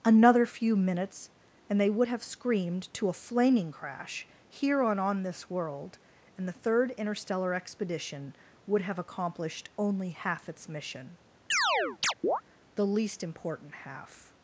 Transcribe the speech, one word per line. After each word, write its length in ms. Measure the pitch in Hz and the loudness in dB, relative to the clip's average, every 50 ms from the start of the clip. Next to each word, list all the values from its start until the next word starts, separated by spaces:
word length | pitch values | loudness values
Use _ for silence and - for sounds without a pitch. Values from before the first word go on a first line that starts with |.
| - | 8
Another 440 | 233 220 220 226 240 240 240 240 | 8 10 10 10 10 8 8 4
few 280 | 233 - - 233 226 226 | 2 -2 -2 0 2 2
minutes 540 | 202 185 185 185 180 190 202 - - - - _ _ _ _ _ _ _ - | 2 2 2 0 -2 -4 -6 -8 -18 -20 -20 _ _ _ _ _ _ _ -2
and 100 | 208 202 | 2 4
they 120 | 202 202 | 4 4
would 160 | 208 214 247 | 4 2 2
have 180 | 233 240 226 - | 2 0 -6 -6
screamed 680 | - - _ - 247 233 202 180 170 175 185 185 - - | -12 -14 _ -2 0 0 2 0 -2 -4 -4 -6 -8 -6
to 160 | - 220 185 | -2 -2 -2
a 40 | 170 | -2
flaming 560 | - - - 233 240 247 262 262 226 170 160 | -4 -10 -2 2 4 6 6 6 4 2 -2
crash 600 | 143 - - 143 135 - 170 - - - - - - - _ _ | -8 -10 -12 -12 -10 -12 -12 -10 -10 -12 -12 -14 -20 -20 _ _
here 320 | - - 285 277 285 277 | -6 -2 0 2 2 4
on 200 | 254 226 208 196 | 4 2 2 2
on 240 | 190 196 202 196 190 | 0 0 0 0 -2
this 260 | 185 170 - - - | -4 -6 -8 -10 -6
world 480 | 185 180 170 156 143 139 156 185 - - _ _ _ - _ - _ | -4 -2 -2 -2 -6 -8 -10 -14 -16 -20 _ _ _ -20 _ -20 _
and 120 | - 185 185 | -6 -6 -6
the 120 | 175 - | -6 -4
Third 320 | - 226 226 240 254 247 | 0 2 4 4 2 2
Interstellar 600 | 254 - 214 208 208 - - - 196 185 185 180 | -2 -4 -4 -4 -4 -6 -4 -4 -2 -2 0 0
Expedition 840 | 180 185 - - - - 208 175 175 151 - - 151 143 139 139 - - - - - - _ | -2 -2 -4 -8 -8 -8 -4 -4 -4 -6 -6 -8 -10 -10 -12 -14 -16 -18 -20 -20 -20 -18 _
would 180 | - 202 208 | 0 0 0
have 180 | 180 196 190 175 | 0 -2 -6 -6
accomplished 680 | 175 - - - 180 175 - - 170 165 - - - - _ | -8 -8 -6 -4 -4 -4 -4 -4 -6 -6 -6 -10 -14 -12 _
only 340 | - 208 202 196 190 190 180 | -2 -2 0 0 -2 -4 -6
half 380 | 160 - - 190 170 151 - - | -8 -6 -4 -4 -4 -4 -6 -14
its 200 | 156 - - - | -14 -14 -12 -10
mission, 500 | 156 151 - - - 131 131 - - - - _ _ _ _ _ 1077 1077 960 831 988 831 - 480 - - - - - _ - 403 679 - - - - - - - _ | -10 -10 -10 -10 -12 -12 -14 -16 -20 -20 -20 _ _ _ _ _ -2 0 0 2 2 2 0 -2 -4 -4 -4 -4 -4 _ -2 0 0 -2 -4 -10 -20 -20 -20 -10 _
the 120 | - 202 | -2 0
least 360 | 202 202 214 226 196 - - | 2 2 0 0 -2 -4 -8
important 500 | - 165 165 - - 170 156 - - 147 - - - | -10 -10 -10 -8 -8 -8 -8 -8 -12 -18 -18 -16 -16
half. 500 | 143 135 135 - - - - - - - _ | -14 -14 -14 -16 -18 -20 -20 -20 -20 -20 _